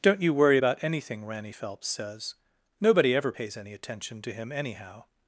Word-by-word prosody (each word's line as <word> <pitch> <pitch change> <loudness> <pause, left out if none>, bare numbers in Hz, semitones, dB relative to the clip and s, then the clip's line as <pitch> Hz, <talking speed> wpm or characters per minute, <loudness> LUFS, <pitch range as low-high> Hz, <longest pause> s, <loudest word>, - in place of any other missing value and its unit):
"Don't 195 -1 +5
you 170 -2 +3
worry 145 -1 +7
about 130 -1 +3
anything 145 -9 -4
Ranny 105 -1 -10
Phelps 100 -1 -9
says. 105 +1 -6 0.5
Nobody 205 - +6
ever 140 -1 0
pays 110 -3 -9
any 105 -1 -13
attention 110 0 -10
to - - -8
him, 115 +4 -10
anyhow. 110 -10 -8
120 Hz, 180 wpm, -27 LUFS, 105-145 Hz, 0.5 s, worry